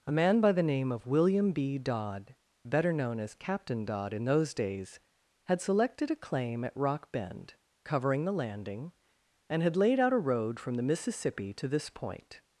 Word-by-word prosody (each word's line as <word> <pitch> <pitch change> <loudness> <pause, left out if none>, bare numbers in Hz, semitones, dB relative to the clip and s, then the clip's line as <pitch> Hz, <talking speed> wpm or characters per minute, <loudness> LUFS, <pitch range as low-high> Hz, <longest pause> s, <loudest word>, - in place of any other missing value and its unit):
A - - -3
man 180 +9 +5
by 210 -1 +8
the 180 -2 +3
name 135 -4 +1
of 120 -1 -6
William 185 +9 +4
B. 140 -4 -1
Dodd, 110 -5 -5 0.3
better 155 +8 +3
known 125 -8 -2
as 105 0 -7
Captain 180 - -4
Dodd 100 0 -4
in 110 +3 -4
those 150 +3 +2
days, 95 -1 -5 0.4
had 180 -1 +1
selected 235 +10 +1
a 320 - +1
claim 125 - -4
at 125 - -6
Rock 140 +2 -1
Bend, - - -8 0.3
covering 140 0 +1
the 195 - 0
landing, 110 - -6 0.5
and 160 +2 0
had 170 +1 +2
laid 230 +7 +5
out 255 0 +5
a - - +5
road 120 - 0
from 125 - -5
the 120 0 -2
Mississippi 145 - -2
to 140 - -5
this 150 +1 -2
point. - - -11
140 Hz, 185 wpm, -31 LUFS, 120-180 Hz, 0.5 s, by